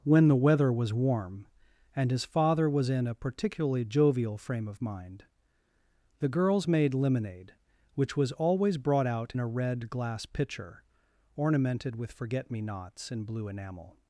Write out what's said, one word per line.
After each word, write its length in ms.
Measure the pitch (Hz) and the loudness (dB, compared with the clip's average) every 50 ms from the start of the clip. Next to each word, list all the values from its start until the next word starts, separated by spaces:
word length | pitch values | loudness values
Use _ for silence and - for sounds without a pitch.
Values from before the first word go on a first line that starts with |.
| _ | _
When 260 | 143 151 160 160 151 | 6 6 8 8 8
the 60 | 139 | 8
weather 380 | 123 131 147 156 147 143 131 120 | 6 6 4 6 6 4 2 2
was 220 | 117 120 107 107 | 0 0 -2 0
warm, 500 | 120 127 135 123 110 95 90 95 101 104 - _ _ - _ _ _ _ _ _ | 0 2 2 0 0 -2 -6 -12 -14 -16 -18 _ _ -20 _ _ _ _ _ _
and 140 | 139 131 123 | -2 0 0
his 160 | 131 123 - | 0 -2 -4
father 420 | - - 165 156 160 165 160 160 | -2 0 2 2 4 4 2 2
was 220 | 151 143 143 131 123 | 2 2 2 0 0
in 160 | 131 131 123 | 0 0 -2
a 80 | 120 117 | -2 -4
particularly 720 | _ - 135 123 - - 208 - - 156 139 131 127 120 | _ -6 -8 -4 -4 -4 -4 -2 -2 -2 0 0 -2 -2
jovial 500 | 107 110 147 151 147 135 123 117 110 104 | 0 4 6 6 6 4 2 -2 -4 -6
frame 320 | 104 - - 127 117 110 | -8 -6 -6 -6 -6 -6
of 140 | 107 101 - | -8 -6 -6
mind, 440 | 120 113 101 92 90 90 92 98 - _ _ _ _ _ _ _ _ _ _ _ _ _ _ _ _ _ _ _ | -6 -6 -6 -8 -12 -14 -16 -18 -20 _ _ _ _ _ _ _ _ _ _ _ _ _ _ _ _ _ _ _
the 100 | 147 139 | -4 -2
girls 380 | 123 170 185 190 196 202 180 | 0 2 2 2 2 2 2
made 280 | 175 165 156 151 139 131 | 2 2 4 4 2 2
lemonade, 580 | 131 139 139 131 123 107 101 90 90 92 92 - _ _ _ _ _ _ _ _ | 2 2 2 2 0 0 -4 -10 -14 -18 -20 -20 _ _ _ _ _ _ _ _
which 240 | - 139 - - | -2 -2 0 0
was 140 | 147 139 123 | -2 -2 -2
always 460 | - - 160 170 185 190 202 202 185 | -2 -2 0 0 2 2 2 0 0
brought 280 | 143 123 147 143 139 131 | 0 0 2 2 2 2
out 260 | 123 117 113 117 - - | 0 -2 -2 -6 -4 -4
a 100 | 127 123 | -4 -4
red 420 | 117 113 123 123 123 127 120 117 113 | -2 -2 -2 -2 -2 -2 -4 -6 -8
glass 360 | - 123 120 117 113 107 - | -6 -6 -6 -6 -6 -8 -10
pitcher, 580 | - - - 143 - - - 98 87 - - _ _ _ _ _ _ _ _ _ _ _ | -8 -4 -4 -4 -4 -4 -14 -14 -16 -18 -20 _ _ _ _ _ _ _ _ _ _ _
ornamented 600 | - 147 156 156 143 131 127 123 117 - 135 117 | -2 0 2 2 2 2 0 -2 -2 -4 -6 -6
with 160 | 113 120 - - | -6 -10 -10 -10
forget 360 | - 127 110 123 131 - _ | -12 -8 -4 -4 -6 -4 _
me 120 | 123 110 | -8 -6
nots 500 | 107 107 101 95 90 87 _ - - - | -6 -6 -8 -8 -10 -12 _ -16 -12 -8
in 140 | 120 113 107 | -8 -8 -6
blue 240 | 104 113 113 107 101 | -6 -6 -6 -6 -8
enamel. 480 | 101 101 98 95 92 87 82 85 - _ _ | -8 -10 -10 -10 -12 -14 -16 -18 -20 _ _